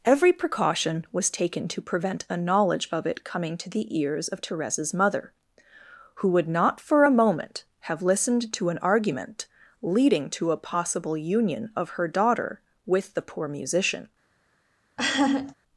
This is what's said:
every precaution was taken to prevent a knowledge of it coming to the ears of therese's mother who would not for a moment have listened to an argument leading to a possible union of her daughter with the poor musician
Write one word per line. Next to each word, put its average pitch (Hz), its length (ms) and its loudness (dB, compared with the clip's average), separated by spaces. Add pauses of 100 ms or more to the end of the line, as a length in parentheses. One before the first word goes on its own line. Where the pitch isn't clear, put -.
every 285 300 6
precaution 160 760 -2
was 180 180 -2
taken - 380 -4
to 175 140 -6
prevent 185 460 -4
a 175 80 -4
knowledge 180 560 2
of 165 140 -4
it - 180 -6
coming 170 340 -6
to - 120 -12
the 214 260 -6
ears 151 320 -2
of 190 140 -8
therese's 156 540 -6
mother 196 400 0 (800)
who 190 140 2
would 175 180 4
not 170 320 2
for 294 240 4
a 285 80 6
moment 226 540 2 (180)
have 160 220 -6
listened 220 500 2
to 175 160 -2
an 170 100 -2
argument 202 680 0 (340)
leading 202 500 2
to 165 200 -2
a 151 60 0
possible 170 600 -4
union 165 580 0
of 170 160 -4
her 175 180 -4
daughter 214 540 0 (240)
with 190 280 0
the - 80 -2
poor - 260 -8
musician 147 600 -2 (1700)